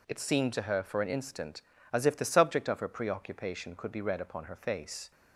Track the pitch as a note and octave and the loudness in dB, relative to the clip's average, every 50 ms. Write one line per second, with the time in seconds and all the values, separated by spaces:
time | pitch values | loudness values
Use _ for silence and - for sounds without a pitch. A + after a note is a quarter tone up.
0 | _ - - - - - D3+ C#3 C3 B2+ A#2 A#2 G2+ G#2 G#2 F#2+ F#2 - - G#2 | _ -10 -8 -8 0 2 2 2 2 2 0 -2 -2 0 0 0 0 0 -2 -2
1 | G#2 F#2 F#2 C3+ C3 - - - E2 D2+ D2+ - _ _ _ - - - - A#2+ | 0 0 -2 -4 -4 -8 -8 -8 -8 -8 -10 -16 _ _ _ -20 -8 -2 -2 4
2 | B2+ D3 C#3 - - - - E3+ E3+ D#3+ - C#3+ - - G#2 - G#2 F2+ - - | 4 4 4 4 -4 6 8 8 8 8 4 -2 0 0 -2 -2 -2 -6 -4 -4
3 | A#2+ G#2+ F#2+ G2 - - G2 - A2 F#2+ F2+ - - F#2 F2 - - G#2 G#2+ G#2+ | -2 -2 -2 -4 -6 -10 -10 -6 -6 -6 -6 -6 -8 -10 -10 -8 -8 -8 -6 -4
4 | G2+ G#2 F#2+ E2+ F2 - - E2 D#2 D#2+ F2+ - - B2 G#2+ E2+ D2+ - - - | -2 -2 -2 -2 -4 -8 -8 -10 -10 -10 -14 -6 -4 -2 -2 -2 -4 -10 -10 -12
5 | - - _ _ _ _ _ | -12 -14 _ _ _ _ _